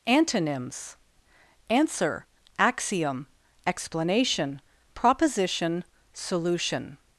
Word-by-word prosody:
Antonyms: 220 - +1 0.7
answer, 295 +8 +2 0.3
axiom, 145 - +1 0.4
explanation, 175 - 0 0.3
proposition, 190 - +2 0.3
solution. 175 -2 -2
180 Hz, 50 wpm, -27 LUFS, 160-245 Hz, 0.7 s, answer